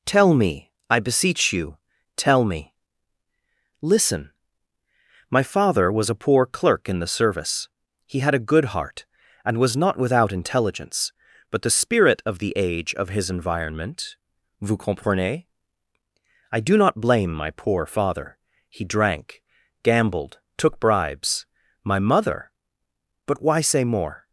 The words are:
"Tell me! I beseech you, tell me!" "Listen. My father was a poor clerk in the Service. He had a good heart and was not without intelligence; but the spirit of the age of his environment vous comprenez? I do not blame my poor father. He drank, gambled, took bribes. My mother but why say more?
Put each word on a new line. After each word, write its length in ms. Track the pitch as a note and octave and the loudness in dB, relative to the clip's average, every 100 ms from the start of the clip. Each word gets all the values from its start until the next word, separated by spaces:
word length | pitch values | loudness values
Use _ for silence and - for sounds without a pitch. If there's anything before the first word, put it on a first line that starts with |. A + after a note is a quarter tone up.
"Tell 280 | - G3+ G3 | 2 4 6
me! 380 | D3 G2 C#2+ _ _ _ | 6 2 -2 _ _ _
I 100 | A#2+ | 0
beseech 540 | A2 A#2 F#3+ D#3+ - | 2 0 0 0 -2
you, 240 | F#2 D2 - _ _ _ - | -2 -6 -12 _ _ _ -2
tell 260 | - C3+ | 2 4
me!" 300 | A2 D#2+ D2+ _ _ _ _ _ _ _ _ _ _ _ | 2 -2 -8 _ _ _ _ _ _ _ _ _ _ _
"Listen. 520 | D3+ G#3+ - E2 C#2+ _ _ _ _ _ _ _ _ _ _ | 0 2 2 -4 -8 _ _ _ _ _ _ _ _ _ _
My 140 | B2+ | 0
father 480 | C3+ G3+ G3+ B2+ F2+ | 0 0 2 2 2
was 180 | A2 G#2+ | 0 -2
a 120 | A2 | -2
poor 240 | - C3+ | 2 4
clerk 440 | B2+ - F3 F2+ - | 2 0 0 0 -2
in 100 | F2+ | -4
the 80 | E2+ | -4
Service. 640 | - A2+ F2 - - - _ _ _ | 0 -2 -2 -6 -8 -10 _ _ _
He 140 | _ C3+ | _ -4
had 160 | C#3 | 0
a 120 | C#3 A2 | -2 2
good 180 | D#3 C3 | 2 2
heart 300 | F#2 C#2 - - _ _ _ | -6 -8 -12 -20 _ _ _
and 120 | G#2 A2+ | -4 0
was 200 | B2+ B2 | 0 2
not 200 | F#3 - | 0 0
without 360 | B2 B2 G#2+ | 2 2 2
intelligence; 800 | F#2+ E2 B2+ G#2+ - - - - _ _ _ _ | 0 -2 -2 -2 -4 -10 -8 -8 _ _ _ _
but 100 | G#2 | -6
the 160 | - - | 0 0
spirit 460 | - A#3 E3+ G#2+ | 2 4 4 4
of 140 | - F#2 | -4 -6
the 140 | G2+ | -4
age 400 | G2+ F#2 E2+ D#2+ | -2 -2 -2 -6
of 140 | - F2+ | -6 -4
his 200 | G#2 F2+ | -4 -4
environment 840 | F#2 E2+ E2+ D#2+ D#2 F2+ E3+ - - _ _ _ _ | -4 -4 -4 -4 -6 -10 -10 -14 -16 _ _ _ _
vous 160 | G#2 G#2 | -6 -4
comprenez? 680 | - G2 G#2+ F#2+ F#2 D#3 _ _ _ _ _ _ _ _ _ _ _ | -4 -4 -2 0 -2 -4 _ _ _ _ _ _ _ _ _ _ _
I 100 | A2+ | -6
do 160 | A2 G#3+ | 2 4
not 240 | G3 - | 2 2
blame 320 | A#2+ A#2+ F#2 | 2 2 2
my 180 | D#2+ D#2 | -4 -6
poor 340 | - - F#2+ | -6 -2 -2
father. 520 | D#2 - G2 E2 C#2 _ _ _ _ | -2 -2 -2 -4 -10 _ _ _ _
He 160 | - | -14
drank, 580 | F#2+ G#2+ G#2 D2+ - - _ _ _ _ | -6 0 0 0 -10 -20 _ _ _ _
gambled, 560 | A2+ A#2 A2 F2+ C#2 - _ - | 2 2 0 -2 -8 -16 _ -2
took 220 | D#3 - | -2 2
bribes. 680 | A2+ G2+ D#2 C#2+ - - - _ _ _ | 2 2 0 -6 -6 -6 -10 _ _ _
My 160 | G2+ G2 | -4 -2
mother 520 | G2+ E3 G#3+ C#2+ - _ _ _ _ _ _ _ - | 2 0 0 -8 -12 _ _ _ _ _ _ _ -8
but 160 | C#3 | -2
why 180 | C#3 D#3 | 0 0
say 240 | D3+ C#3+ | 0 0
more? 400 | A#2+ A2 D#2 D#2 _ | 0 -2 -4 -8 _